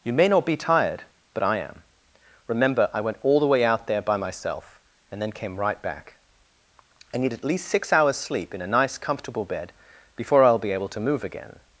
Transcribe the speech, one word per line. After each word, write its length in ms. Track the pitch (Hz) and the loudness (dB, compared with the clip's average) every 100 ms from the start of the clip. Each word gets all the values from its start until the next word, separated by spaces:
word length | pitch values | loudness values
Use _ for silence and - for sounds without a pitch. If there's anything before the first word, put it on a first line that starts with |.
You 100 | 117 | 0
may 140 | 127 190 | 2 4
not 180 | 196 | 4
be 120 | 170 156 | 2 -4
tired, 460 | - 165 95 80 - _ _ | 2 2 2 -4 -14 _ _
but 100 | - | -2
I 140 | 95 107 | 0 -2
am. 260 | 73 - _ _ _ _ _ _ - | -4 -14 _ _ _ _ _ _ -6
Remember, 420 | 117 131 123 104 | 0 2 4 2
I 80 | 107 | 0
went 160 | 110 104 | -4 -2
all 180 | 135 143 | 2 4
the 80 | 147 | 4
way 160 | 135 | 4
out 240 | 117 113 - | 4 0 0
there 140 | 104 | -2
by 160 | 101 104 | 0 -2
myself, 640 | 92 - 92 78 - - _ _ _ | -2 -6 -8 -8 -12 -20 _ _ _
and 100 | 101 | -8
then 100 | 107 | -8
came 280 | 104 104 95 | -6 -10 -4
right 220 | 101 104 | -4 -2
back. 340 | 95 76 - _ _ _ _ _ _ _ _ _ - | -8 -10 -16 _ _ _ _ _ _ _ _ _ -10
"I 40 | 123 | -4
need 160 | 131 | -4
at 120 | 113 | -4
least 240 | 135 180 - | -4 -4 -2
six 240 | 196 - | -4 2
hours 240 | 165 147 135 | 4 4 0
sleep 360 | - 123 85 | -4 -6 -6
in 80 | 95 | -8
a 60 | 90 | 0
nice, 300 | 117 135 - | 2 2 -2
comfortable 480 | - 143 - 113 | -6 -6 -6 -6
bed 260 | 101 85 87 _ - - _ | -6 -6 -8 _ -20 -20 _
before 280 | - 117 139 | -12 2 6
I'll 140 | 131 113 | 6 6
be 160 | 104 | 0
able 160 | 95 98 | -4 -4
to 100 | 107 | -4
move 240 | 113 143 | -4 -4
again." 380 | 90 - - - _ _ | -6 -10 -16 -20 _ _